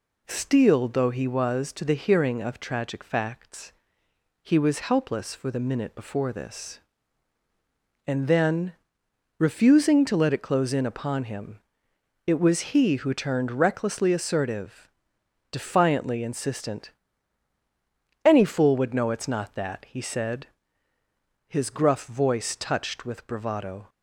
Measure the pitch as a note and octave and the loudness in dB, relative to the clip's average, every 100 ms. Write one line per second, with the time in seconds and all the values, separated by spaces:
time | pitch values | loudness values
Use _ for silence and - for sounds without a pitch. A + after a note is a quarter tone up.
0 | _ _ - - - C#4 B3 C#3 A#2+ C3 | _ _ -12 -10 2 6 6 6 2 0
1 | B2+ B2 C3 B2+ B2 B2 C#3+ - D3 D3 | 0 0 -2 -2 -2 -2 -6 -6 -4 -2
2 | - F#3 C#3 A#2+ A2 - - B2 A#2 - | 2 2 2 -2 -6 -10 -6 -6 -6 -10
3 | - A#2+ A2 A#2+ _ - - _ _ _ | -4 -4 -4 -10 _ -20 -20 _ _ _
4 | _ _ _ _ - E3 D3+ C#3+ - C4 | _ _ _ _ 0 2 2 -2 -2 -2
5 | C4 A2+ - - C3 A#2+ B2 C3 G#2+ - | 0 -8 -8 -10 -8 -4 -2 -4 -4 -10
6 | - C#3+ C3+ A2+ B1 - - - _ _ | -8 -4 -4 -6 -12 -14 -16 -18 _ _
7 | _ _ _ _ _ _ _ _ _ _ | _ _ _ _ _ _ _ _ _ _
8 | - C#3 C3+ E3 D#3+ E3 F3+ - _ _ | -4 -2 2 2 2 0 -4 -10 _ _
9 | _ _ _ _ D#3 - A#3 D4 D4 D4 | _ _ _ _ -2 4 6 6 6 4
10 | C4+ F3+ D#3 C#3 - C3+ C3 C3+ B2 - | 4 2 2 0 0 0 0 0 -2 -4
11 | C#3+ C#3 A2+ G2+ G#2 G#2+ _ _ _ _ | -4 -4 -4 -10 -12 -18 _ _ _ _
12 | _ _ - D#3 E3+ E3+ - D4 A#3+ C3+ | _ _ -2 2 2 2 0 2 2 2
13 | C3+ C3 C#3 B2+ B2+ B2 F3 - G#3 - | -2 -4 -2 -2 -2 0 0 0 -8 -2
14 | F#3 F3 - E3 B2+ G#2+ G2 - _ _ | 0 0 -2 -2 -2 -6 -10 -18 _ _
15 | _ _ _ _ _ C3+ - F3+ F3 C#3 | _ _ _ _ _ -14 0 4 4 2
16 | B2+ A#2 A#2 A#2+ C#3 B2+ - G#2+ - _ | -2 -6 -6 -6 -8 -8 -10 -12 -14 _
17 | _ _ _ _ _ _ _ _ _ _ | _ _ _ _ _ _ _ _ _ _
18 | _ _ D#4 D4+ G3 - D3 C3 B2+ B2 | _ _ 6 8 6 4 4 4 0 0
19 | A#2 A2+ - A2+ G2+ - F#2+ F#2+ - C3 | -2 -4 -4 -6 -6 -8 -8 -8 -12 -12
20 | - B2 A2+ B2+ - _ _ _ _ _ | -8 -6 -6 -8 -12 _ _ _ _ _
21 | _ _ _ _ _ D3+ B2+ - D3+ C3+ | _ _ _ _ _ -4 -4 0 2 2
22 | - A#2 C#3 A#2 - - - C#3 - - | -6 -2 0 0 -6 -8 -4 -4 -4 -10
23 | A#2+ A2+ - A2+ A2+ G#2+ G2+ F#2+ G2+ _ | -12 -12 -10 -8 -6 -6 -8 -12 -18 _